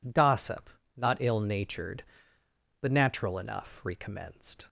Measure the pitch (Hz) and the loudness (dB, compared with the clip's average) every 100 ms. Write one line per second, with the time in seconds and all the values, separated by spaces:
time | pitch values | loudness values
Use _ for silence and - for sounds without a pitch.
0 | 123 139 143 131 - - - - _ - | 0 6 6 6 2 -2 -10 -20 _ -2
1 | 123 127 123 113 104 101 98 - 85 - | 0 2 2 2 0 -2 -2 -4 -8 -10
2 | - - _ _ _ _ _ _ 139 139 | -14 -20 _ _ _ _ _ _ 0 4
3 | 135 - 101 92 101 101 - - - - | 2 0 -4 -4 -6 -8 -10 -10 -8 -8
4 | - 104 - - - - - | -8 -10 -12 -12 -12 -10 -10